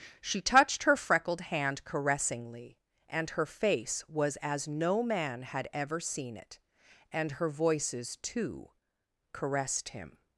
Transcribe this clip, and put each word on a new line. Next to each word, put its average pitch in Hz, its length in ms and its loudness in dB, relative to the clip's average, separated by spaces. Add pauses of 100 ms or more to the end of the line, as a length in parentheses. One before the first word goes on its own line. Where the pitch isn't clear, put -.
(200)
She - 200 -2
touched - 420 8
her 285 120 8
freckled 175 460 2
hand 143 420 -2
caressingly, 123 960 -2 (280)
and 160 240 -2
her 160 140 0
face - 640 0
was 147 300 0
as 147 300 -4
no 170 360 0
man 156 400 -2
had 131 300 -4
ever 147 260 -2
seen 123 380 -6
it, - 240 -16 (520)
and 156 220 -2
her 165 160 -2
voices, 147 680 0
too, 113 540 -6 (640)
caressed 139 560 -2
him. 90 300 -14 (180)